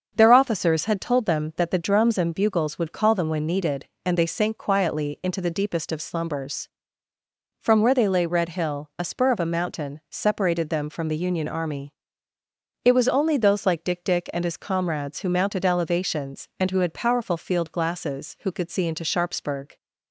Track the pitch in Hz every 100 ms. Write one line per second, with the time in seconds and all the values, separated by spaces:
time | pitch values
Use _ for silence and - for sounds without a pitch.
0 | _ - 220 247 269 214 170 160 - 202
1 | - 247 208 156 156 - 170 175 185 202
2 | 233 202 170 165 208 180 151 - 165 -
3 | 214 202 160 156 156 185 175 139 - _
4 | 180 175 170 - 214 220 - 196 175 151
5 | 147 - 185 180 175 170 202 165 - 151
6 | - 170 165 143 135 - - _ _ _
7 | _ _ _ _ _ _ - 220 226 262
8 | 208 185 170 175 170 170 160 143 151 -
9 | 175 - 262 214 165 170 175 - 143 151
10 | _ - 208 214 190 170 156 156 147 -
11 | 160 156 180 170 147 165 160 143 139 _
12 | _ _ _ _ _ _ _ _ 240 247
13 | 226 262 320 294 208 202 196 170 - 180
14 | - 175 - 175 175 - - 190 180 151
15 | 143 - 185 180 196 185 185 180 170 175
16 | 180 151 139 139 - _ 185 185 180 -
17 | 240 247 - 170 - 180 165 - 165 175
18 | 156 135 151 - 190 - 170 - 170 160
19 | 165 185 170 - - 139 143 - _ _
20 | _